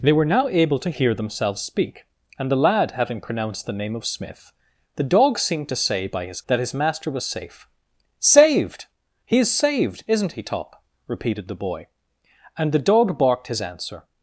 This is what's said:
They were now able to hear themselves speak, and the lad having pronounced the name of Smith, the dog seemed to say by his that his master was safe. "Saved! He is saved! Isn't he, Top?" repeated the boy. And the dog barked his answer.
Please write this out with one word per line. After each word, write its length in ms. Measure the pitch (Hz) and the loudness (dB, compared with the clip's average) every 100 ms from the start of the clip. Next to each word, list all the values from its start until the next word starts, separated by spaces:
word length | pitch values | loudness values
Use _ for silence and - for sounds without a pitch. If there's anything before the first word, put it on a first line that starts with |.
They 100 | 131 | 4
were 140 | 156 | 4
now 220 | 151 214 269 | 4 2 2
able 320 | 175 160 139 | 2 2 2
to 100 | 180 | -2
hear 240 | - 123 | 0 0
themselves 480 | 110 107 - 107 101 | 2 -4 -2 -4 -4
speak, 440 | - - 156 - _ _ _ - | -4 -2 -2 -6 _ _ _ -8
and 120 | 135 | -2
the 40 | |
lad 360 | 135 156 214 131 | 2 2 2 -2
having 300 | - 120 113 | -2 -4 -4
pronounced 460 | - 113 110 107 - | -6 -6 -4 -6 -8
the 60 | |
name 220 | 101 104 | -6 -6
of 100 | 113 | -6
Smith, 460 | - - - - - _ _ _ _ | -8 -8 -12 -12 -20 _ _ _ _
the 80 | - | -6
dog 340 | 139 185 277 226 | 2 4 4 2
seemed 320 | - 160 147 | -4 -4 -4
to 60 | |
say 320 | 127 - 101 95 | -4 -2 -2 -4
by 180 | 92 | -6
his 160 | 90 92 - | -8 -12 -2
that 120 | 120 | -2
his 140 | 123 | -2
master 360 | 135 156 156 156 | -2 -2 -2 -6
was 160 | 135 | -6
safe. 440 | - - 85 - - _ _ _ _ _ | -6 -8 -10 -18 -20 _ _ _ _ _
"Saved! 680 | - 285 311 262 101 - - _ _ _ | 6 8 8 4 0 -8 -20 _ _ _
He 160 | _ 240 | _ 2
is 100 | 233 | 2
saved! 540 | - 285 285 123 95 | 0 0 0 -2 -4
Isn't 280 | - 220 196 | -2 0 0
he, 100 | - | -4
Top?" 400 | - 95 - - _ _ - | -6 -6 -6 -16 _ _ -8
repeated 400 | 117 123 107 95 | -4 -2 -4 -6
the 80 | |
boy. 320 | 92 98 82 80 _ _ _ _ _ - - | -6 -6 -6 -10 _ _ _ _ _ -16 -4
And 160 | 156 | 0
the 140 | 147 135 | 2 4
dog 300 | 220 226 151 | 4 4 4
barked 300 | 131 123 - | 2 2 -4
his 140 | 110 | -6
answer. 420 | 92 87 - 85 _ _ | -6 -10 -14 -14 _ _